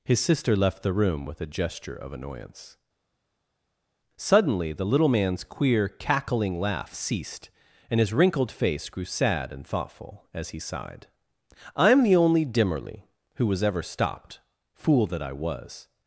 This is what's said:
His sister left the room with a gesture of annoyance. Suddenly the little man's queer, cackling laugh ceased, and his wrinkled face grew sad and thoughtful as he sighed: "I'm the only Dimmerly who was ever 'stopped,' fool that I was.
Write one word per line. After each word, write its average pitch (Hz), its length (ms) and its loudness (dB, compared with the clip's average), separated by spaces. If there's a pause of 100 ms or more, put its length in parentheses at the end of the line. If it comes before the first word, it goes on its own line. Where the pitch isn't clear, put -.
His 123 160 2
sister 127 360 2
left 95 280 0
the 98 100 0
room 90 320 0
with 73 160 -10
a 82 40 -4
gesture 78 500 -6
of 69 160 -10
annoyance. 65 680 -12 (1400)
Suddenly 107 560 2
the 95 140 -2
little 143 220 4
man's 98 360 2
queer, 113 440 0
cackling 110 720 -2
laugh 95 360 -4
ceased, - 560 -8 (400)
and 117 100 2
his 101 120 0
wrinkled 139 380 2
face 82 380 -2
grew 92 160 -8
sad 80 480 -2
and 69 140 -12
thoughtful - 640 -10
as 82 180 -8
he 82 80 -10
sighed: 50 500 -12 (680)
"I'm 240 260 6
the 196 140 6
only 165 300 4
Dimmerly 92 580 0 (300)
who 120 120 2
was 98 160 2
ever 90 200 0
'stopped,' - 580 -6 (320)
fool 127 360 2
that 85 120 -4
I 67 120 -6
was. 71 560 -8 (180)